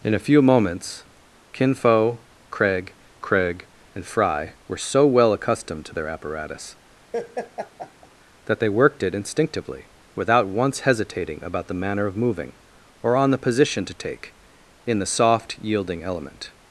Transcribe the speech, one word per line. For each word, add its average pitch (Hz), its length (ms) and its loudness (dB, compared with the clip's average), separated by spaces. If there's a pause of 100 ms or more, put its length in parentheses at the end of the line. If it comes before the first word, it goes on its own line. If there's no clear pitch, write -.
In 107 120 0
a 101 40 -2
few 147 220 6
moments 113 640 2 (480)
Kin 131 220 0
Fo, 117 480 2 (300)
Craig 95 440 0 (260)
Craig, 90 460 0 (260)
and 92 140 -12
Fry 80 460 0 (160)
were 92 80 -6
so 139 280 2
well 120 280 6
accustomed 87 500 -4
to - 100 -16
their 78 140 -4
apparatus, 78 720 -10 (1700)
that - 120 -2
they 113 80 0
worked 117 360 2
it 95 120 -2
instinctively 101 680 -4 (280)
without 104 360 2
once 120 320 -2
hesitating 95 600 -2
about 87 260 -8
the 92 120 -4
manner 101 240 -2
of 98 120 -4
moving, 92 380 -2 (480)
or 117 120 2
on 135 160 4
the 131 60 2
position 123 480 0
to 90 80 -12
take, - 420 -12 (500)
in 113 140 0
the 95 80 -2
soft, 113 520 2
yielding 95 440 -2
element. 85 480 -10 (200)